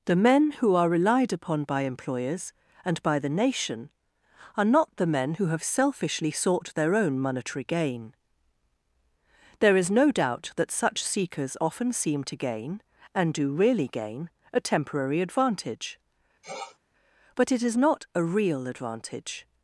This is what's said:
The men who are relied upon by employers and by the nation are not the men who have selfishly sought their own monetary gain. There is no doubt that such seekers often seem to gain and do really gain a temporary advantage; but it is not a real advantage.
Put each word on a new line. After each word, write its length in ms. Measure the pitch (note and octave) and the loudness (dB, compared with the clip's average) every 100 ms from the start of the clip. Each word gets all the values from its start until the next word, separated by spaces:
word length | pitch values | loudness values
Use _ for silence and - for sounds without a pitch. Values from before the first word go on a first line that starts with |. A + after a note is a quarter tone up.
The 100 | - | 2
men 380 | F3 A#3 C#4 D4+ | 4 6 6 4
who 200 | C#4+ A3+ | 2 4
are 160 | F3+ E3+ | 4 4
relied 420 | E3+ F#3 B3+ B3+ | 4 4 2 2
upon 320 | F3 - D3+ | -2 -2 -4
by 180 | C#3+ C3+ | 0 -2
employers 720 | C3+ B2 - B2+ B2 F3 - _ _ _ | -2 -4 -6 -4 -4 -6 -10 _ _ _
and 180 | - E3+ | -4 -2
by 160 | E3 D3 | 0 0
the 100 | C#3+ | 0
nation 640 | D#3+ B3+ - - A2+ C#3 _ _ _ _ _ - - | 0 0 0 -6 -8 -12 _ _ _ _ _ -10 0
are 80 | |
not 300 | G3+ C#4+ D#4 | 4 4 2
the 100 | - | -2
men 300 | F3 D3 C3 | 0 2 0
who 140 | D#3+ F3+ | -2 -2
have 180 | E3 | -2
selfishly 680 | - - C#4 - - - D#3 | -2 0 0 0 -4 -2 -4
sought 420 | - G3 F3+ - | 0 0 0 -2
their 200 | - D#3 | -2 2
own 240 | G#3 F#3 C3 | 2 2 0
monetary 460 | C3+ C3 - C#3+ | -2 -4 -6 -8
gain. 500 | B2 E3+ D3+ B2 A2 _ _ _ _ _ _ _ _ _ _ _ _ _ _ _ | -4 -2 -2 -4 -12 _ _ _ _ _ _ _ _ _ _ _ _ _ _ _
There 180 | G#3+ F#3+ | 6 6
is 140 | F3+ | 4
no 220 | G#3+ D4 | 4 4
doubt 400 | - C3+ A#2+ - | 4 0 -2 -8
that 160 | - D#3+ | -4 -4
such 320 | - A#3 - | 0 -2 -2
seekers 540 | - G#3+ F3+ - C3+ - | -4 -2 -4 -4 -6 -2
often 320 | D#3+ - B3 | -4 -2 -4
seem 300 | A#3 E3 D3 | -2 -2 -2
to 120 | C3+ D3 | -6 -6
gain 440 | C3 A2 B2 G3+ _ _ - | -6 -6 -8 -10 _ _ -8
and 220 | G3 E3 | -2 -2
do 160 | D3+ C#3 | 0 -2
really 380 | D3 G#3+ A#3+ C3 | 2 2 2 -2
gain 420 | B2 G#2+ A#2 E3+ _ _ | -6 -8 -10 -12 _ _
a 80 | - | -4
temporary 600 | - F3 C#3+ D3 C3+ D#3 | 0 -2 0 -4 -2 -2
advantage; 800 | F3+ - C4 F#3+ C3+ - - - _ _ _ _ - - - _ _ _ _ _ _ | -2 0 0 -2 -6 -10 -12 -14 _ _ _ _ -14 -12 -12 _ _ _ _ _ _
but 160 | - B3 | -2 0
it 120 | B3+ | 2
is 140 | A#3+ A3+ | 2 2
not 300 | D4 D4 - | 2 2 -4
a 80 | F3+ | -4
real 460 | E3+ G3 G3 C#3 B2+ | 0 0 0 -2 -4
advantage. 800 | B2 A#2+ A2+ - A#2+ - - - _ | -8 -8 -8 -10 -12 -10 -14 -16 _